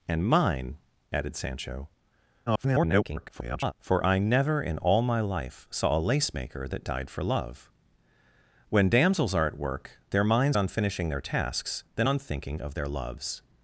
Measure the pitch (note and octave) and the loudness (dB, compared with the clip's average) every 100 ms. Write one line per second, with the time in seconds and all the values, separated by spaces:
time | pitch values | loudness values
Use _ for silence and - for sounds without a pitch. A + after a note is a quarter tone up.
0 | - D#2+ F#2+ E3 C3 C2+ B1+ C#2+ _ _ | -2 0 2 4 2 0 -4 -10 _ _
1 | _ D2 C#2+ C2+ C2+ C2 - C2 C#2 _ | _ -4 -4 -6 -8 -6 -8 -10 -12 _
2 | _ _ _ _ - A2 C3+ C3 E3 F#2+ | _ _ _ _ -2 0 2 2 4 2
3 | - C#2 - - A#1 C#2 G#2 - - F#2 | 2 -6 -10 -10 -8 -4 -4 -6 0 2
4 | F#2 F#2+ G#2 B2+ C#3 D3+ D#2 D#2 F2 G#2 | 4 2 4 2 2 -2 -2 0 2 4
5 | B2 A#2 G#2 F#2 C2 - - - E2+ D#2 | 4 0 0 -2 -4 -10 -12 -2 0 2
6 | E2+ C#3+ - D2 B1+ C2+ C2+ - - C2 | 2 0 0 -4 -8 -8 -6 -6 -4 -6
7 | C2+ - F2+ B2 A#1+ A#1+ - _ _ _ | -6 -4 -2 -2 -4 -12 -20 _ _ _
8 | _ _ _ _ _ _ _ G#2+ F#2+ A#2+ | _ _ _ _ _ _ _ 4 6 6
9 | F3 G3 A2+ F#2 D#2 D2 C#2+ C2+ - - | 6 4 2 2 0 0 -4 -4 -8 -20
10 | _ G2+ G#2+ A#2 C#3 A#2 F#2+ - G2+ - | _ 2 4 4 4 2 0 0 -2 -2
11 | E2 C#2+ - C3 B1+ - - - - - | -2 -2 -4 -4 -2 -4 -8 -10 -8 -2
12 | A#2 C#3 - C#2+ C2+ D#2 C#2+ C#2+ C#2+ C#2+ | 0 0 -4 -6 -4 -6 -4 -4 -4 -4
13 | A#1+ A1+ - - _ _ | -6 -8 -10 -12 _ _